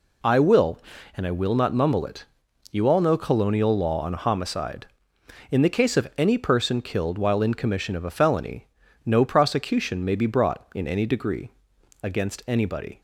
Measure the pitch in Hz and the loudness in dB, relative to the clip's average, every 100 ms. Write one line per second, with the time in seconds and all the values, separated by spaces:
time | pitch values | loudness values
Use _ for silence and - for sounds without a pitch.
0 | _ _ 117 127 156 214 82 - - - | _ _ 2 4 6 6 4 -4 -18 -20
1 | - - 90 90 95 123 123 117 151 104 | -14 -6 -4 -2 0 0 0 0 0 0
2 | - - - _ _ _ - 104 117 175 | -4 -12 -20 _ _ _ -8 0 2 4
3 | 170 160 - 120 101 107 110 107 85 80 | 2 0 2 0 2 2 2 2 0 -2
4 | 80 87 117 101 90 90 69 - - _ | -4 -4 -2 -2 -4 -6 -8 -10 -18 _
5 | _ _ - - - 135 160 - 247 - | _ _ -20 -20 -2 2 2 2 2 2
6 | - - 175 240 - 123 - 123 - 104 | -2 -2 0 0 0 0 0 -4 -4 -4
7 | 82 95 101 101 110 117 117 95 - 90 | -2 0 0 2 0 0 -2 -2 -4 -6
8 | 87 - 156 104 58 - _ _ _ _ | -6 0 2 2 -4 -12 _ _ _ _
9 | - 113 135 151 147 143 - 240 - 90 | 2 2 4 4 2 0 -2 -4 -2 -4
10 | 92 101 113 127 98 - _ - 76 92 | -2 0 0 2 0 -2 _ -8 -4 -2
11 | 110 120 110 71 - _ _ _ _ _ | -2 -2 -2 -6 -8 _ _ _ _ _
12 | 104 95 98 - - 117 104 80 - - | -6 -4 -4 -6 -2 0 0 -4 -10 -14